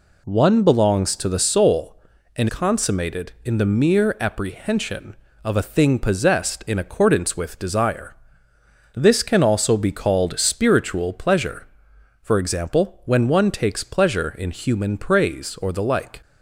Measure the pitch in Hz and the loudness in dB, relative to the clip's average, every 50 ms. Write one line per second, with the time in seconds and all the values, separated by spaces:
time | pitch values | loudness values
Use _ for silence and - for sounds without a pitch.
0 | _ _ _ _ _ 95 98 107 135 180 220 226 208 180 131 117 107 104 104 98 | _ _ _ _ _ -2 2 4 4 4 4 6 4 4 6 6 4 4 4 2
1 | 95 - - - - 98 92 90 - - - 202 208 160 90 80 78 - - - | 0 -2 -4 -4 -4 -4 -2 -2 -2 0 2 4 4 4 4 2 -2 -8 -18 -20
2 | _ - _ _ _ _ _ - 117 110 - - 180 185 226 220 - - 101 90 | _ -20 _ _ _ _ _ -2 -2 -2 -2 -2 -2 -2 -2 -2 -2 -2 -2 -2
3 | 85 85 - 90 87 - - - - 120 117 107 104 101 101 113 139 165 185 202 | -2 -4 -6 -8 -10 -10 -16 -12 -8 -4 -2 0 0 0 2 2 2 2 2 2
4 | 208 214 - - 120 104 - - 101 92 95 - - - 220 214 - - - - | 2 0 -2 -4 -6 -6 -4 -6 -8 -8 -8 -8 -6 -4 -4 -2 -4 -6 -10 -10
5 | - 104 107 - _ _ _ _ - 110 104 104 - - - - 151 139 135 110 | -12 -16 -20 -20 _ _ _ _ -6 -2 -2 -2 -2 0 2 2 4 4 2 2
6 | - 110 98 90 120 180 185 82 85 - - - - - 110 98 90 - - - | 0 -2 -2 2 2 0 0 0 -2 -6 -10 -8 -6 -4 -4 -4 -4 -6 -2 0
7 | 202 214 160 92 87 - - - 85 - - - 101 90 90 107 117 110 85 - | 2 2 2 2 0 -4 -6 -6 -8 -8 -8 -10 -8 -4 0 0 0 0 -2 -6
8 | - - - - - - - _ _ _ _ _ _ _ _ _ _ _ _ 127 | -14 -18 -20 -20 -20 -20 -20 _ _ _ _ _ _ _ _ _ _ _ _ 2
9 | 143 202 240 - - - 233 196 143 110 107 104 - - 113 107 104 98 92 - | 4 4 4 4 0 0 2 4 4 4 2 2 2 0 0 2 0 -2 -4 -2
10 | - 107 95 92 90 87 - - - - - - 233 240 196 120 - - - 90 | 0 0 2 2 0 0 -2 -2 -4 -4 -2 0 2 4 4 4 2 0 -6 -4
11 | 87 90 - - - 170 196 175 107 80 - - - - _ _ _ _ - - | -4 -4 -6 -4 0 0 0 0 0 -6 -10 -12 -18 -20 _ _ _ _ -20 -20
12 | - _ _ _ _ - 113 101 92 90 92 87 85 82 - 160 196 196 - - | -20 _ _ _ _ 0 0 0 0 -2 -4 -6 -6 0 0 0 0 0 -6 -16
13 | - - 123 123 117 123 156 185 208 202 - - - 104 - - - _ - - | -4 0 2 2 2 2 2 2 2 0 0 0 -2 -2 -2 -4 -12 _ 0 0
14 | 196 175 113 90 80 80 - - 95 90 87 - - 127 117 98 101 101 104 98 | 0 2 0 -2 -4 -4 -6 -6 -8 -8 -8 -4 -4 -2 -2 -2 -2 -4 -4 -6
15 | - - 190 202 165 87 71 65 - - - - - 95 85 98 101 123 131 98 | -2 0 2 2 2 0 -4 -8 -12 -14 -10 -6 -6 -6 -4 -4 -2 -2 -2 -4
16 | - - - - - _ _ _ | -4 -8 -20 -20 -20 _ _ _